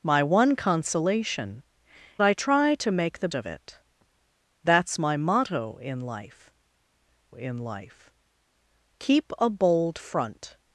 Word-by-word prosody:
My 145 -3 +4
one 225 - +5
consolation 170 - -1 0.6
I 200 0 +6
try 285 +6 +3
to 240 -6 -2
make 170 -3 -2
the 185 - -2
of 125 -7 -5
it. - - -13 0.9
That's 170 +2 +4
my 150 -1 0
motto 155 - -1
in 130 0 -9
life 115 -5 -12 0.8
in 125 0 -9
life,' 110 -5 -12 0.9
Keep 290 +3 +2
a 235 0 +2
bold 170 -5 +2
front.' - - -6
170 Hz, 115 wpm, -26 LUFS, 130-210 Hz, 0.9 s, I